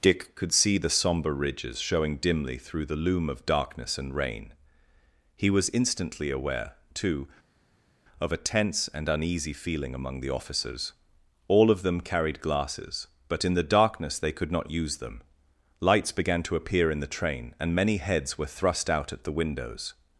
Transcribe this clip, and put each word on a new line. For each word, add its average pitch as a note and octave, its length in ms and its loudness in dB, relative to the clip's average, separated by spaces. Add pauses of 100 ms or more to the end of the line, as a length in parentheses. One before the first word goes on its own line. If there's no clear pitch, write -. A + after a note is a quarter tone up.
Dick F#2 320 4
could F2 180 -4
see G2+ 280 4
the E2 100 0
somber D#2+ 440 2
ridges C#2 460 -4
showing D#2 380 0
dimly D2 400 0
through D#2 300 -6
the D2+ 80 -4
loom E2+ 340 0
of C2+ 160 -8
darkness C#2 540 -2
and C2+ 160 -8
rain. A1+ 380 -6 (800)
He G2+ 160 2
was G2 180 4
instantly F2 600 -2
aware, C2 420 -4 (220)
too, D2 320 -2 (920)
of E2 120 0
a E2 40 0
tense G#2 560 0
and D#2 160 -4
uneasy D#2 440 0
feeling C#2+ 420 -4
among C2 260 -6
the C2 100 -6
officers. - 600 -6 (560)
All G#2+ 220 10
of F#2+ 120 4
them F2+ 180 2
carried D#2+ 400 -2
glasses, - 680 -4 (220)
but - 160 -2
in F2+ 100 4
the F2 100 4
darkness G#2 540 2
they D#2 140 0
could E2 180 -4
not E2+ 200 -2
use D#2 280 -2
them. G#1+ 240 -10 (580)
Lights G2 300 4
began F2 340 0
to - 120 -2
appear E2 340 2
in D2 100 -2
the C#2+ 60 -4
train C2+ 540 -6
and E2+ 140 0
many G2+ 240 2
heads E2 400 -2
were D2+ 80 -2
thrust - 440 0
out D2 220 0
at - 120 -12
the D#2 80 -4
windows. C#2+ 600 -4 (260)